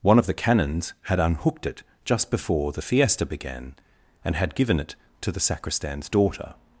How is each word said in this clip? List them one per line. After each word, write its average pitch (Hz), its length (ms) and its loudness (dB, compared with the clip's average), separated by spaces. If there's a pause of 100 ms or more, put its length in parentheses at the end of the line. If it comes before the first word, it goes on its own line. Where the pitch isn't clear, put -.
One 104 160 6
of 117 120 6
the 95 60 -2
canons 87 600 0 (100)
had 92 160 0
unhooked 82 460 0
it - 180 -6 (220)
just - 260 0
before 73 400 0
the 76 100 -6
FIESTA 123 460 0
began, 67 480 -10 (480)
and 82 100 0
had 82 220 -2
given 117 240 2
it 73 180 -6 (280)
to 90 100 -2
the - 80 -6
sacristan's 73 720 -6
daughter. 101 440 2 (260)